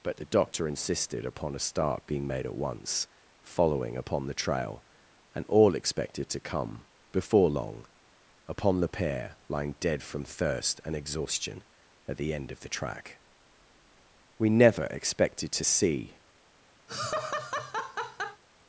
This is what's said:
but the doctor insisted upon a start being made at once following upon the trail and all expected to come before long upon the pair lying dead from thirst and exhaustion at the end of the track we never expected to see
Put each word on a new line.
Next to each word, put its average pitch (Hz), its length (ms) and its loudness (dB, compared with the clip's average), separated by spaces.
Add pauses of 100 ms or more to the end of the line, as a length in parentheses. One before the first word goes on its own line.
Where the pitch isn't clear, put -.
but 87 140 -4
the - 80 -10
doctor - 420 2
insisted 71 580 -4
upon 71 300 -6
a 69 40 -8
start - 480 -2
being 71 180 -2
made 65 200 -4
at 57 100 -6
once 62 520 -4 (340)
following 69 540 2
upon 67 320 -2
the 71 60 -6
trail 60 500 -2 (520)
and 71 120 -4
all 104 280 8
expected - 540 -4
to 69 100 -6
come 57 460 -6 (260)
before 95 380 6
long 55 380 -4 (600)
upon 92 340 2
the 85 80 2
pair 67 480 -4 (100)
lying 73 320 -4
dead 78 220 0
from 73 240 -8
thirst - 580 -2
and 78 120 -4
exhaustion 73 680 -6 (440)
at 71 100 -6
the 76 160 -2
end 69 180 -6
of - 100 -14
the - 80 -12
track - 500 -8 (1200)
we 110 100 4
never 110 360 8
expected - 680 -2
to - 140 -4
see 69 560 0 (2500)